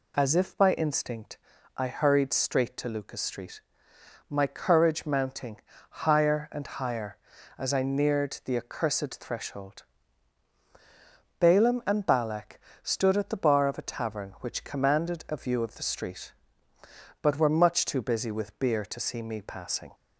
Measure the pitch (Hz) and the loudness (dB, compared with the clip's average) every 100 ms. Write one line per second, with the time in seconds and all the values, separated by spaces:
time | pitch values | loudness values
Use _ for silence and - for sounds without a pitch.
0 | _ - 139 160 190 _ 196 - 156 135 | _ -2 2 2 0 _ 2 4 -2 -2
1 | - 113 107 - _ _ _ - 127 - | -6 -10 -10 -20 _ _ _ -6 -6 0
2 | 147 143 135 - - 139 120 - 123 110 | 4 4 2 -2 0 0 0 -4 -6 -6
3 | 101 107 - - 92 - _ _ _ _ | -8 -10 -8 -8 -12 -14 _ _ _ _
4 | - - _ 143 139 - - 165 165 156 | -20 -20 _ -2 -2 -2 4 6 6 2
5 | 151 139 131 - 120 104 _ - - - | -2 -2 -2 -6 -12 -12 _ -20 -20 -2
6 | 160 151 151 151 151 147 139 - 127 117 | 2 4 4 2 -2 -10 -8 -6 -4 -4
7 | 104 - _ - - - 131 135 135 139 | -6 -10 _ -20 -20 -8 -2 0 0 2
8 | 147 147 143 - - 123 - - 156 - | 2 2 -2 -6 -4 -4 -4 -2 -2 0
9 | 139 - - 113 - 101 98 - _ _ | -6 -8 -8 -8 -6 -12 -14 -16 _ _
10 | _ _ _ _ _ _ _ - _ - | _ _ _ _ _ _ _ -20 _ -20
11 | - _ _ _ 170 190 233 247 - 208 | -20 _ _ _ 4 6 4 2 -2 -2
12 | 185 127 113 107 - - - - - - | 2 2 0 -6 -10 -20 -20 -16 -10 2
13 | 190 196 196 196 156 143 139 139 - - | 2 2 -2 0 4 4 2 -2 -10 -4
14 | 117 104 98 - 123 - - 143 135 151 | -4 -4 -8 -8 -8 -8 -8 -2 2 2
15 | 170 170 - 151 127 123 113 - - - | 0 -6 -8 -6 -2 -2 -2 -6 -8 -6
16 | 101 92 - _ _ _ _ _ - - | -8 -8 -16 _ _ _ _ _ -20 -20
17 | - _ 151 143 151 156 175 170 - 135 | -20 _ 0 4 4 6 4 4 -2 -2
18 | 117 113 113 107 107 _ 127 110 101 - | 0 -2 -2 -4 -6 _ 0 0 -4 -8
19 | - 120 113 110 101 95 87 - 76 - | -8 -6 -6 -8 -8 -12 -8 -8 -10 -20
20 | _ | _